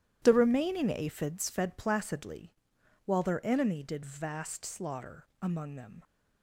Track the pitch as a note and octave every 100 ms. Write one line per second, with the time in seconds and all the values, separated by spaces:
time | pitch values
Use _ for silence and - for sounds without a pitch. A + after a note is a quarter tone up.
0 | _ _ A#3+ A#3 A#3+ B3+ E4 F#4+ A#3+ -
1 | D3+ - D3+ F3 - - F#3 - A3 G#3+
2 | - D3 - D#2+ - _ _ _ _ _
3 | - F#3 F#3 E3+ - C4 B3 D#3 C#3 D3
4 | C#3+ C#3 D#3 D#3 D#3 - - - E3+ C3
5 | - D3 - _ F#3 E3 D3 C#3+ A#2+ -
6 | - _ _ _